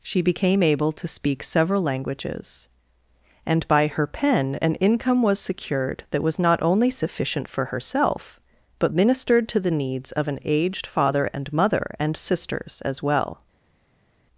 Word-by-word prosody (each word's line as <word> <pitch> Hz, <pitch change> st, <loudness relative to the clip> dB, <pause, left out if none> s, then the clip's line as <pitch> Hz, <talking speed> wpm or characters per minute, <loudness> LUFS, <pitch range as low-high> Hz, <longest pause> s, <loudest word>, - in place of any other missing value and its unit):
She 185 Hz, -, -1 dB
became 185 Hz, +2 st, +2 dB
able 150 Hz, -1 st, +3 dB
to 170 Hz, -, -7 dB
speak 140 Hz, -5 st, -2 dB
several 180 Hz, +4 st, +2 dB
languages, 135 Hz, -, -5 dB, 0.8 s
and 160 Hz, 0 st, 0 dB
by 150 Hz, -1 st, +5 dB
her 150 Hz, 0 st, -2 dB
pen 150 Hz, -, 0 dB
an 160 Hz, -1 st, +2 dB
income 235 Hz, +6 st, +2 dB
was 200 Hz, -3 st, +3 dB
secured 135 Hz, -9 st, -3 dB
that 145 Hz, 0 st, -1 dB
was 160 Hz, +1 st, 0 dB
not 170 Hz, -1 st, +3 dB
only 195 Hz, +10 st, +3 dB
sufficient 255 Hz, -, -2 dB
for -, -, -3 dB
herself, -, -, -2 dB, 0.4 s
but -, -, +1 dB
ministered 235 Hz, +4 st, +3 dB
to 215 Hz, -, +2 dB
the 180 Hz, -2 st, -1 dB
needs 135 Hz, -3 st, -3 dB
of 150 Hz, 0 st, -2 dB
an 140 Hz, -2 st, -4 dB
aged 160 Hz, +5 st, 0 dB
father 140 Hz, 0 st, +1 dB
and 140 Hz, +2 st, -7 dB
mother 185 Hz, +8 st, +2 dB
and 155 Hz, +1 st, -1 dB
sisters 175 Hz, 0 st, -1 dB
as 135 Hz, 0 st, -4 dB
well. 145 Hz, -1 st, -1 dB
160 Hz, 155 wpm, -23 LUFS, 145-195 Hz, 0.8 s, by